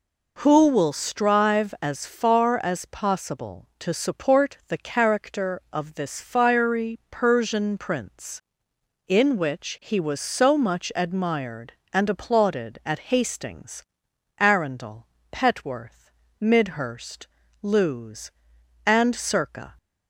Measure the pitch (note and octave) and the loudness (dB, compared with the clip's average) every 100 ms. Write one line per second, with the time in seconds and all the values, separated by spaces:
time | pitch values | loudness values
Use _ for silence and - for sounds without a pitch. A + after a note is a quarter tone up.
0 | _ _ _ - C#4+ D4 D#4 A#3+ D#3+ - | _ _ _ 0 6 8 6 4 0 -2
1 | - - G#3 G#3 G#3+ G#3 G#3 - D3 C#3 | -10 -2 2 4 4 0 -2 -6 -6 -6
2 | - - A3+ A#3 A#3 A#3+ F3+ F3+ - - | -12 -2 2 4 2 0 -2 -6 -8 -4
3 | G3+ F#3+ - C#3+ A2 F#2 - _ - D#3+ | -2 -2 -4 -10 -10 -14 -20 _ -8 -4
4 | - - - C4+ C#4 - _ - - - | -6 -4 2 4 2 -6 _ -10 -4 0
5 | A3+ G#3 - - F#3+ F#3 _ D3+ D3+ D#3 | 2 0 -4 -8 -6 -8 _ -8 -8 -10
6 | C#3+ - - B3 A#3+ A#3+ A#3 A#3 A3+ A3+ | -10 -10 -4 2 4 4 2 -2 -4 -10
7 | _ - A#3+ A#3+ A3 G#3+ G#3 G3+ - D3+ | _ -2 2 2 2 -2 -2 -4 -4 -6
8 | F#2 _ - - _ _ _ _ _ _ | -6 _ -18 -18 _ _ _ _ _ _
9 | - F#3+ C#4+ A3+ D#3+ D#3 - - - G#3 | 0 2 2 2 -2 -2 -10 -14 -4 -2
10 | D3+ C#3+ - - C4 D4+ A3 F3 - - | -2 -4 -6 2 4 4 2 -2 -4 -6
11 | F3 F#3 F3 D3+ B2+ A2+ A#2 _ _ F#3 | -4 -2 -2 -4 -6 -10 -16 _ _ 0
12 | G3+ G3 - A#3 G#3 C#3+ A2+ A2+ - D3+ | 0 -2 2 2 4 0 -10 -10 -6 -6
13 | - B3+ A#3 - A#2+ D#2+ - - _ _ | 0 0 0 -6 -10 -12 -16 -20 _ _
14 | _ _ _ _ G3+ G3+ D3 B2+ A2+ A2 | _ _ _ _ 2 4 0 -6 -12 -14
15 | _ _ _ - B3+ - C#3+ B2 A#2 _ | _ _ _ 0 0 0 -8 -10 -12 _
16 | _ _ _ _ G#3+ A#3 G#3 D#3 B2 A#2+ | _ _ _ _ 2 4 2 -4 -8 -8
17 | - - - _ _ _ G3+ G#3 F3 A#2+ | -16 -18 -20 _ _ _ 0 2 2 -2
18 | A2+ G#2+ - _ _ _ _ _ - A3 | -12 -16 -18 _ _ _ _ _ 2 4
19 | A#3+ A#3 - G3 D3 - C#2+ - _ _ | 4 0 -2 -2 -2 -10 -18 -20 _ _